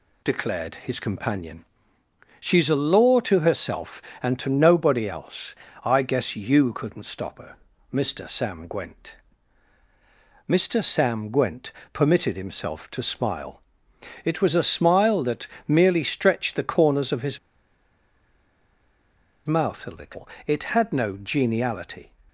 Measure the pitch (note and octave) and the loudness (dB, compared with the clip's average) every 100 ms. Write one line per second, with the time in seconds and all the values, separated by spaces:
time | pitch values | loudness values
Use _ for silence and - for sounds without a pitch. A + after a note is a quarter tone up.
0 | _ _ - - A#2 F2+ E2 - - A#2+ | _ _ -4 -2 -4 -4 -6 -10 -8 -6
1 | A#2 F#2+ B2+ G2+ E2 E2 _ _ _ _ | -4 -2 -2 -4 -6 -14 _ _ _ _
2 | _ _ _ _ - F3+ C#3+ C#3+ D3 F#3+ | _ _ _ _ 2 2 4 2 4 6
3 | B3 B3+ A#3+ F#3+ D#3+ D3 - E2 E2 - | 6 4 4 4 4 2 -2 -6 -6 -14
4 | - - B2 B2+ C#3 C#3 D#3+ F3 D3+ B2 | -18 -6 -2 -2 0 4 6 6 4 2
5 | G#2+ E2 - - - - - - A#2 C3+ | -2 -8 -12 -12 -12 -14 -20 -8 2 2
6 | C3 B2+ - A2+ G2+ C#3+ C3 - A2 G#2+ | 2 -2 -2 -8 2 4 4 -2 -10 -10
7 | G2+ - F#2 - - - _ _ _ C3 | -12 -8 -8 -10 -20 -20 _ _ _ -2
8 | C3+ - F2+ - A2+ E2 E2+ G#2 E2 - | -2 -4 -8 -4 -4 -6 -8 -8 -8 -14
9 | - - _ _ _ _ _ _ _ _ | -20 -20 _ _ _ _ _ _ _ _
10 | _ _ _ _ - F3+ - A#3 - - | _ _ _ _ 0 0 2 -2 0 0
11 | B2+ A2+ G#2+ B2+ A2 B2 - - - - | 0 0 -2 0 0 -2 -16 -18 -18 0
12 | D3 F3 B2 F#2 F#2+ - F#2 D#2 - - | 2 4 0 -4 -8 -8 -8 -8 -10 -6
13 | - - A#2 D#2+ C2+ - _ _ _ _ | -6 -4 -4 -4 -10 -14 _ _ _ _
14 | - - E3 E3 F#3 E3 C#3 - E3+ F#3 | -20 -8 -6 0 2 2 0 2 4 4
15 | A3 G3+ B2 A#2 - - - D3+ F#3 E3+ | 2 2 -2 -4 -10 -14 0 4 4 2
16 | C3+ - F#3+ - - - C3 - D#3 C#3+ | -2 0 0 2 -4 -4 -2 4 4 4
17 | C3 C3 C#3 - _ _ _ _ _ _ | -2 -4 -4 -8 _ _ _ _ _ _
18 | _ _ _ _ _ _ _ _ _ _ | _ _ _ _ _ _ _ _ _ _
19 | _ _ _ _ - D#3+ B2+ - - D#2+ | _ _ _ _ -2 0 0 -4 -14 -14
20 | D2+ - - - - D3 - A#3 A3 C3+ | -16 -18 -18 -12 -2 -2 2 0 2 0
21 | A2 G2 G2+ D3 B2 A2+ B2 G2 - - | -2 -4 -2 0 2 2 -2 -4 -10 -14
22 | - _ _ | -18 _ _